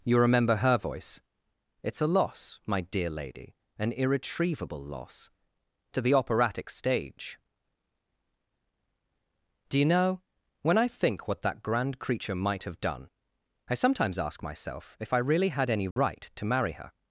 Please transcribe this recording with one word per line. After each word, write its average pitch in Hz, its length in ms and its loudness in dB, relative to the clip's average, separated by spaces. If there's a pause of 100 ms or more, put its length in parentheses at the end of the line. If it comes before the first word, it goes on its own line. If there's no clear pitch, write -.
You 120 140 4
remember 120 400 6
her 123 220 4
voice? - 420 -4 (640)
It's - 180 -2
a 156 60 2
loss, - 580 0
my 98 160 0
dear 87 300 -2
lady, 69 420 -10 (240)
an 107 140 -2
irretrievable 135 920 -2
loss, 69 460 -8 (640)
to 131 80 0
the 123 140 4
operatic 117 560 2
stage! - 680 -4 (2250)
Do 139 80 0
you 143 80 6
know, 180 360 2 (420)
when 170 140 4
I 240 100 4
think 127 400 0
what 101 160 -4
that 92 200 -2
grand 123 360 -2
creature 110 360 -2
might 98 280 -2
have 87 180 -8
done, 67 280 -4 (600)
I 123 60 0
sometimes 120 420 2
ask 78 240 -4
myself - 580 -8
if - 140 -4
I 127 60 4
really 160 300 2
had 131 200 0
any 104 180 0
right 113 480 -2
to - 100 -6
marry 110 280 0
her. - 180 -14 (200)